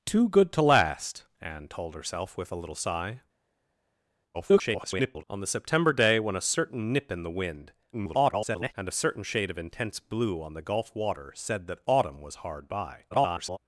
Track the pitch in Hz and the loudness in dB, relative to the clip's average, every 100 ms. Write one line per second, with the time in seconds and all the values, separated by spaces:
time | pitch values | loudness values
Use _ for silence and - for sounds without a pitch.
0 | - 214 240 202 196 - 147 135 80 69 | 2 4 6 6 6 4 8 8 6 -2
1 | - - - _ 85 78 76 - 85 78 | -8 -12 -18 _ -12 -10 -10 -8 -6 -6
2 | - 87 90 - 87 87 82 78 101 85 | -8 -6 -6 -6 -6 -6 -8 -6 -2 -2
3 | 92 120 _ _ _ _ _ _ _ _ | -4 -8 _ _ _ _ _ _ _ _
4 | _ _ _ 85 - 202 - 107 - 95 | _ _ _ -10 6 6 6 -2 -2 0
5 | 127 76 - 101 98 120 - 160 165 127 | 0 -2 -8 -6 -4 -4 0 2 4 6
6 | 110 113 107 95 - - 165 127 110 139 | 6 6 2 -2 0 0 -2 -2 -2 -2
7 | - 90 85 90 90 76 73 _ _ 117 | -2 -6 -4 -4 -4 -6 -14 _ _ -8
8 | 101 131 139 - 107 104 147 - 92 - | -2 2 2 2 -4 -4 -4 -6 -6 -2
9 | 160 - 98 113 98 85 82 - 107 - | -2 -2 -4 -2 -2 -6 -10 -6 -8 -8
10 | _ 110 117 85 78 78 87 107 113 107 | _ -2 -2 -2 -6 -10 -4 -4 -4 -4
11 | 104 85 69 - - 107 87 87 - 131 | -4 -4 -8 -14 -6 -6 -6 -6 2 2
12 | 92 69 73 - 90 76 71 101 80 123 | 2 -6 -16 -10 -10 -10 -8 -6 -6 -10
13 | _ 131 101 85 - 92 | _ 0 2 0 -6 -10